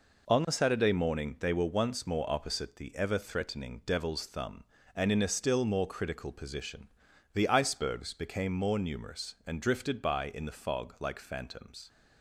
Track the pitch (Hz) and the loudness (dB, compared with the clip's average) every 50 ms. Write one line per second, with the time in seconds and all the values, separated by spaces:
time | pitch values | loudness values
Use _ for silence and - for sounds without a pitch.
0 | _ _ _ _ _ - - 147 165 165 156 - 147 131 127 113 113 107 98 90 | _ _ _ _ _ 4 4 4 6 2 2 2 4 4 4 6 6 6 6 6
1 | 85 82 78 78 73 73 69 - - 87 85 87 87 82 85 104 113 120 123 - | 4 2 2 0 -2 -4 -4 -2 0 2 4 4 2 2 2 2 2 2 -2 -4
2 | - 92 85 78 - - 73 76 - 78 - - 71 - - - 71 65 - 71 | -4 -2 0 0 0 0 -2 -2 -2 -4 -4 -4 -6 -8 -8 -12 -12 -10 -2 -2
3 | 98 98 104 98 - - - 85 90 - - 73 65 62 62 57 - - 92 85 | 0 0 0 -2 -2 -2 -4 -4 -4 -4 -6 -8 -8 -8 -10 -10 -2 0 0 0
4 | 82 82 78 73 - - - 78 65 53 50 - - _ _ - - - - 92 | 2 -2 -2 -4 -6 -6 -6 -6 -6 -6 -8 -14 -20 _ _ -20 -20 -12 -2 0
5 | 95 101 104 104 98 92 - - - 135 127 127 127 107 101 95 92 - - - | 2 4 6 4 4 2 0 0 2 2 4 4 4 2 2 2 0 0 -2 -4
6 | 104 80 78 - - 73 69 - 78 67 71 69 - - - - - - _ _ | -4 -4 -4 -6 -8 -10 -8 -8 -10 -8 -6 -6 -8 -8 -12 -12 -18 -20 _ _
7 | _ _ - - _ _ _ 104 107 - 120 135 139 - - - 76 65 62 62 | _ _ -20 -20 _ _ _ 2 4 6 6 4 4 2 -2 0 -2 -2 -2 -4
8 | 67 - - - 82 - - 101 95 95 92 92 95 101 107 104 95 82 73 60 | -6 -12 -8 -8 -8 -6 -2 -2 -2 0 0 0 2 2 2 2 0 -2 -4 -4
9 | 58 - - - - - - _ _ 80 82 80 - 120 127 123 - 147 135 107 | -8 -10 -10 -10 -10 -10 -12 _ _ -6 -6 0 2 0 0 2 0 -4 -4 0
10 | - 80 71 67 69 71 - - 78 76 - - - 82 71 62 60 60 - - | 0 0 0 0 -2 -4 -6 -6 -8 -8 -8 -6 -4 -4 -2 -2 -4 -8 -10 -6
11 | 76 69 67 - - - 73 67 64 - - - - - - - - - _ _ | -6 -6 -4 -6 -10 -8 -8 -8 -8 -10 -12 -16 -16 -16 -18 -18 -18 -18 _ _
12 | _ _ _ _ | _ _ _ _